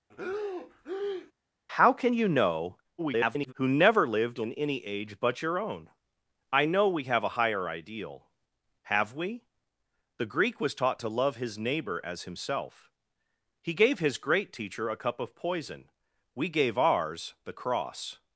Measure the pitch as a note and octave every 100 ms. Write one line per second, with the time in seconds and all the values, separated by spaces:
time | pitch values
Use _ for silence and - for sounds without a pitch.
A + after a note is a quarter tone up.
0 | _ - A3 G#4 G4+ F4+ - _ C4+ F#4+
1 | G4+ F#4 - _ _ _ - - G#3 B3
2 | C4 A#3+ G#3+ C#3+ F#2+ D#2+ F2 - _ -
3 | D#3+ A2+ A2+ C#3+ C3+ B2+ C3 C#3 F#3+ A3
4 | C#3 G#2+ A#2+ A#2+ A2+ C3+ D3 C#3 G2+ G2+
5 | G#2 G2+ A#2+ B2 D#3+ F3+ G#3+ F#2 D#2 _
6 | _ _ _ _ _ C3+ D3+ F#3 G#3 E3+
7 | B2+ A#2 G#2 - A#2 G#2 F2 E2+ D#2+ A2
8 | E2+ C#2 _ _ _ _ _ _ - G#2
9 | G#2+ C3+ F3+ A#3+ _ _ _ _ _ _
10 | _ _ G#2 C3 A#3 - D3 - C3 -
11 | A#2 A2+ C#3 A2+ B2 G#2 A2+ D#3 G#2+ E2+
12 | F2 F2 - F2 - C#3 C#2+ - _ _
13 | _ _ _ _ _ _ - E3 A3+ A3
14 | D#3 A#2+ C#3 F3+ G3 - G2+ - A2+ A2
15 | B2 - A#2+ _ F3 F3+ C3+ D2 B1+ _
16 | _ _ _ A#2+ F3 D#3 C3 A2 D#3 G#2
17 | D#2+ E2 - - - - B2 A#2 C2 -
18 | - - _